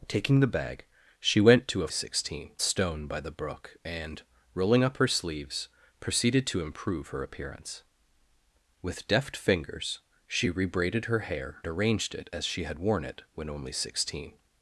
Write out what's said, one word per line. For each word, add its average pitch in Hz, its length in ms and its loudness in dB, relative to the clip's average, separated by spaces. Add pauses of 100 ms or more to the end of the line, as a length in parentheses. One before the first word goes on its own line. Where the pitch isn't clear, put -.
Taking 135 320 4
the 135 80 6
bag, 69 380 -4 (340)
she - 200 4
went 117 300 10
to 98 140 -2
a - 60 -2
sixteen - 720 -6
stone 80 460 0
by 76 120 -4
the 76 120 -8
brook - 520 -10
and, 80 380 -8 (320)
rolling 110 300 4
up 131 140 0
her 127 100 4
sleeves, 76 600 -4 (320)
proceeded 131 480 2
to 92 140 -2
improve 78 460 -4
her 67 160 -6
appearance. - 600 -12 (960)
With - 260 -8
deft 127 280 2
fingers - 640 0 (280)
she - 220 0
rebraided 92 560 0
her 117 140 0
hair 71 480 -8
arranged 101 480 0
it - 180 -10
as 82 120 -6
she 90 200 -4
had 78 160 -8
worn 90 260 0
it - 180 -10 (120)
when 76 160 -8
only 69 220 -8
sixteen. - 640 -6 (280)